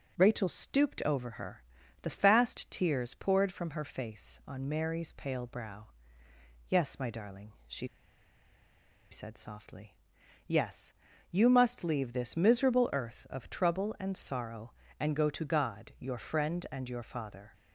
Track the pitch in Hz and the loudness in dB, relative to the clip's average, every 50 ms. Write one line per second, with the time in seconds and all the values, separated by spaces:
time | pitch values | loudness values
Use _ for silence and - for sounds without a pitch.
0 | _ _ _ - 180 214 214 - 202 175 - - - - - 269 294 285 - - | _ _ _ 6 6 6 6 4 0 0 0 -2 -4 0 2 2 2 2 0 -2
1 | - - 147 131 120 120 110 - 101 92 107 - - - - - - - - _ | 0 0 0 0 -2 -6 -8 -8 -8 -8 -10 -14 -20 -20 -20 -20 -20 -20 -20 _
2 | - 156 - - - 196 208 233 247 - - - - _ - - 185 165 147 127 | -8 -8 -2 4 6 6 8 6 4 2 0 -2 0 _ 0 0 2 2 2 0
3 | 120 120 - _ - - 190 190 196 185 - - 170 165 139 160 147 - - - | -2 -4 -6 _ 0 2 4 4 4 2 -2 -6 -6 -6 -4 -6 -8 -6 -6 -6
4 | 123 113 107 - - - - - - - 135 131 135 139 151 156 160 160 165 165 | -6 -6 -8 -10 -12 -12 -12 -12 -12 -10 -8 -6 -4 -2 -2 -2 -2 -2 -2 -2
5 | 165 - - - - 143 131 127 123 120 - 127 113 107 101 104 110 - - - | -4 -6 -8 -6 -6 -4 -4 -4 -6 -6 -6 -8 -8 -8 -10 -12 -16 -18 -20 -20
6 | - - - - - - - - - - - - - - 180 180 151 - - - | -20 -20 -20 -20 -20 -20 -20 -20 -20 -20 -20 -20 -6 0 2 2 2 0 -4 -4
7 | 135 120 110 113 104 101 95 98 104 107 - - - - - - - - _ _ | -6 -6 -6 -8 -10 -10 -12 -12 -14 -16 -18 -20 -18 -14 -10 -8 -8 -8 _ _
8 | _ _ _ _ _ _ _ _ _ _ _ _ _ _ _ _ _ _ _ _ | _ _ _ _ _ _ _ _ _ _ _ _ _ _ _ _ _ _ _ _
9 | _ _ - - - 107 110 - - - 107 104 - - - 98 101 104 _ _ | _ _ -12 -10 -10 -10 -10 -10 -10 -10 -12 -14 -14 -14 -14 -14 -14 -16 _ _
10 | _ _ _ _ _ - - _ _ - 160 156 120 101 - - - - _ _ | _ _ _ _ _ -20 -20 _ _ 2 2 2 2 2 -6 -12 -14 -14 _ _
11 | _ - - - _ _ - 185 220 247 254 247 247 233 - - - 165 156 139 | _ -20 -20 -20 _ _ 2 4 6 8 8 8 6 6 2 -4 0 0 2 2
12 | 135 120 120 127 123 - - 165 175 214 240 233 269 262 233 254 247 - - 139 | 0 0 -2 -2 -2 0 0 4 6 6 6 6 4 4 4 4 2 2 0 -4
13 | 120 113 - - - - 139 131 - - - - 185 170 170 185 196 214 214 - | -4 -6 -12 -16 -14 -10 -8 -8 -8 -8 -4 0 0 0 2 0 -4 -4 -4 -6
14 | 190 196 190 - - - 139 127 120 113 117 110 110 120 - - - - - _ | -6 -4 -4 -2 -2 -2 -2 -2 -4 -6 -8 -10 -10 -12 -16 -20 -20 -20 -6 _
15 | 143 156 147 147 151 151 - - 160 139 165 151 135 117 101 104 110 - - - | -2 0 2 2 2 0 0 -2 -4 0 2 2 2 0 -4 -8 -16 -18 -14 -10
16 | - 131 123 117 - - - 156 147 156 170 175 - - 151 131 131 123 123 120 | -6 -6 -6 -6 -6 -4 -2 -2 0 0 -2 -4 -6 -6 -6 -6 -6 -6 -6 -8
17 | 117 - - 123 110 104 - 95 104 - - _ _ _ | -8 -8 -8 -8 -8 -8 -12 -14 -16 -18 -20 _ _ _